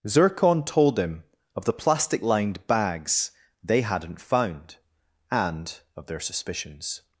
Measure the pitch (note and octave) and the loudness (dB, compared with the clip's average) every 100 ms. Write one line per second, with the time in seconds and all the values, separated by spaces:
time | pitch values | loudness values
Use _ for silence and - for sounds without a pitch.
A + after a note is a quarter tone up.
0 | G#2+ C3 F#3+ F#3+ F3+ E3 D3 - D3 A2 | 4 4 4 4 4 4 2 4 4 4
1 | E2+ D#2+ - _ _ - A#2 - - D#3 | -2 -6 -14 _ _ -4 -4 0 0 0
2 | - - A2+ G#2+ G#2 F2+ - A2+ G2+ E2 | 0 -2 2 2 0 -4 0 2 2 -4
3 | D2+ - - _ _ _ F2 A#2 A2 F#2 | -4 -4 -4 _ _ _ 0 0 2 -4
4 | E2 E2+ - B2 A2 D2+ D#2+ - _ _ | -4 -14 0 0 0 -6 -14 -20 _ _
5 | _ _ _ B2 F2+ D#2+ E2 - _ - | _ _ _ 0 0 -4 -10 -14 _ -16
6 | D2 D#2+ - - - F2 D#2 C#2+ - - | -10 -8 -6 -8 -8 -8 -10 -12 -12 -12
7 | _ _ | _ _